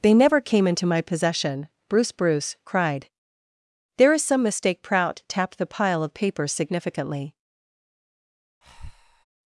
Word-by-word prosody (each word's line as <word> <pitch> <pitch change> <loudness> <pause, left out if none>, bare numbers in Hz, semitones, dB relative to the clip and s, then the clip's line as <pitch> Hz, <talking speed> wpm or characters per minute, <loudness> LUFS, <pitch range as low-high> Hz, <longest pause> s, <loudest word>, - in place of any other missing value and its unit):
"They 215 0 +6
never 290 +5 +6
came 215 -6 +2
into 180 +1 +1
my 165 -1 +1
possession," 160 -4 -2 0.2
Bruce 225 +3 +2
Bruce 160 -6 -1
cried. 155 -8 -2 0.9
"There 270 +5 +8
is 310 -1 +2
some 275 -3 +2
mistake" 190 -4 -1
Prout 180 -4 -1
tapped 185 -2 -3
the 180 - -3
pile 180 -5 -1
of 150 - -7
papers 170 -9 -3
significantly. 155 -4 -5
180 Hz, 125 wpm, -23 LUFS, 160-210 Hz, 0.9 s, There